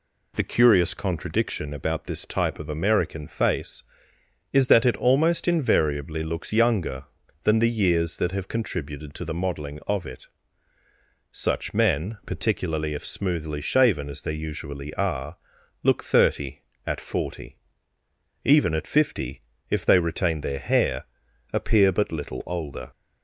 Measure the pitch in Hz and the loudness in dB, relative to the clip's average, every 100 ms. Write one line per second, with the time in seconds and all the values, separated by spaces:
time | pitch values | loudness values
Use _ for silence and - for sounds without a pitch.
0 | _ _ _ - 92 - 120 98 85 - | _ _ _ -6 -4 4 6 6 4 -2
1 | 98 85 - 120 - - 76 73 80 82 | -4 -4 -2 -2 -2 -6 -6 -4 -2 -2
2 | - 80 - - 85 - 78 78 95 107 | -4 -6 -4 -2 -2 -2 -6 -2 0 2
3 | 82 80 73 - 117 73 - - _ _ | 0 -6 -10 -2 0 0 -6 -14 _ _
4 | _ _ _ _ _ 135 131 117 120 - | _ _ _ _ _ 0 4 4 4 2
5 | 123 135 160 170 - 170 120 95 78 73 | 2 4 2 0 0 0 2 2 2 -2
6 | 71 78 80 82 - 110 117 110 76 65 | -4 -4 -2 -4 0 2 4 2 -2 -8
7 | - _ _ _ - 110 117 117 92 85 | -12 _ _ _ 2 2 2 2 4 4
8 | 82 - 87 98 - 117 110 90 76 71 | 2 0 -2 -2 -4 -4 -2 -4 -4 -8
9 | 76 - 80 82 92 80 73 73 - 101 | -8 -8 -4 -2 -2 -4 -8 -8 -4 -4
10 | 80 64 - _ _ _ _ _ _ _ | -4 -12 -16 _ _ _ _ _ _ _
11 | _ _ _ - - 67 - 104 110 71 | _ _ _ -4 -2 -2 -2 0 0 0
12 | 87 117 - 87 - - 85 80 78 73 | -4 -8 -8 -2 0 0 -2 -2 -2 -4
13 | - - 98 87 78 73 - 131 127 78 | -6 -4 -2 -2 -4 -6 -2 2 2 2
14 | 71 71 82 78 78 78 73 69 71 - | -6 -6 -6 -4 -6 -6 -8 -8 -6 -2
15 | 98 69 69 - _ _ _ _ 127 131 | -2 -2 -8 -12 _ _ _ _ 0 0
16 | - 123 90 - 69 - _ _ - 76 | 2 4 4 0 -8 -10 _ _ -6 -6
17 | - 95 73 - 58 _ _ _ _ _ | -2 -2 -2 -6 -14 _ _ _ _ _
18 | _ _ _ _ 120 147 101 78 - 147 | _ _ _ _ 4 4 4 -2 2 0
19 | 151 - 64 65 _ _ _ 104 - 95 | 0 -4 -8 -8 _ _ _ -2 4 4
20 | 85 - 87 78 71 69 107 127 80 65 | 2 0 -2 0 -4 -6 0 0 0 -4
21 | - _ _ _ _ 107 - 110 98 92 | -10 _ _ _ _ -4 4 6 6 4
22 | 104 78 69 64 - 90 76 65 65 _ | 0 -2 -6 -8 -4 -4 -4 -8 -10 _
23 | _ _ | _ _